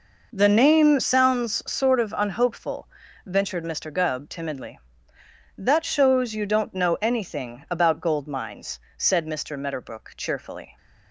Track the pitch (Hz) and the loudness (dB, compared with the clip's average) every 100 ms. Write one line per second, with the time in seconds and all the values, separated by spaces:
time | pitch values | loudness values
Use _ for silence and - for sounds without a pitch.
0 | _ _ _ 190 202 208 285 311 302 285 | _ _ _ 2 4 6 6 6 6 4
1 | - 269 262 254 233 - - - 269 254 | 2 2 4 2 -4 -6 -8 0 2 2
2 | 214 - 208 175 247 - 151 127 - - | 0 -2 -4 0 0 0 -8 -8 -10 -20
3 | - - - 190 196 180 165 156 156 156 | -20 -20 -2 -2 0 -4 -4 -6 -6 -2
4 | 175 131 143 - 165 139 113 - _ _ | 0 -2 -8 -8 -8 -8 -12 -16 _ _
5 | _ _ - - _ - 190 311 - - | _ _ -20 -20 _ -6 0 0 0 2
6 | 269 262 240 214 202 214 214 185 180 170 | 4 4 0 -4 0 0 0 0 0 2
7 | 220 240 185 147 123 123 - 147 170 160 | 0 -2 -4 -8 -8 -12 -8 2 2 2
8 | 170 151 143 135 110 104 - - _ _ | 0 -2 -2 -6 -6 -10 -12 -14 _ _
9 | - 180 156 156 - 143 139 135 120 113 | 0 0 -2 -6 -6 -6 -4 -6 -8 -14
10 | - - - 139 - 90 - _ _ _ | -14 -10 -6 -6 -6 -12 -14 _ _ _
11 | _ | _